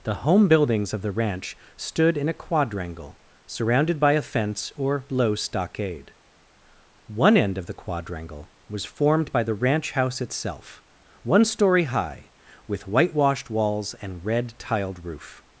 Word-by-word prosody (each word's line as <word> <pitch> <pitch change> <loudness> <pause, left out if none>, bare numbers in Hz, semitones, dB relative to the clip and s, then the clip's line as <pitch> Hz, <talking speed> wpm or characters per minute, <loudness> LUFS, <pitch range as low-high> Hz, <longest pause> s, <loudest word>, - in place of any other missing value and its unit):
The 110 - -3
home 195 - +5
buildings 120 - +3
of 110 - -4
the 105 - -2
ranch 100 -3 -3 0.2
stood 160 0 +1
in 145 +1 -1
a 165 - 0
quadrangle, 95 - -4 0.3
surrounded 140 +8 +1
by 145 0 +5
a 155 - +2
fence 105 -7 -3
or 140 -1 -2
low 125 -5 +2
stockade. 90 -5 -5 0.9
One 180 - +5
end 95 - +2
of 90 -2 -7
the - - -7
quadrangle 80 -3 -10 0.2
was 105 -1 -6
formed 155 +1 +1
by 120 -3 +2
the 115 - -2
ranch 135 +8 0
house 130 -1 -1
itself, 125 -3 -7 0.4
one 205 +5 +6
story 195 -5 +4
high, 130 -6 -4 0.4
with 100 -1 -6
whitewashed 140 - +2
walls 105 -2 -1
and 95 -3 -10
red 115 +2 -1
tiled 95 -5 -4
roof. 80 -4 -13
115 Hz, 150 wpm, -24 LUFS, 100-150 Hz, 0.9 s, one